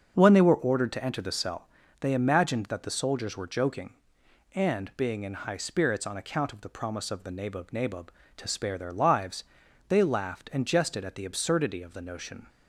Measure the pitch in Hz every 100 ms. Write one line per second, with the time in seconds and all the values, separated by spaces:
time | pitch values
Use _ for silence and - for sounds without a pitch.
0 | _ - 196 196 175 156 127 131 123 131
1 | 131 127 92 - 92 85 - _ _ _
2 | 139 131 127 156 175 120 101 104 - -
3 | 135 135 107 98 90 - 135 - 92 _
4 | _ _ _ _ _ 190 190 107 92 -
5 | 127 107 101 95 - 98 - - 151 104
6 | 101 101 - 160 143 107 - - 113 107
7 | - 95 95 92 104 98 87 113 127 90
8 | 85 _ - - 113 - 104 95 87 90
9 | 156 127 95 - - _ _ _ _ 196
10 | 185 113 95 87 - 143 123 170 160 104
11 | 95 - 95 - - 165 131 95 87 92
12 | 90 87 - 95 95 _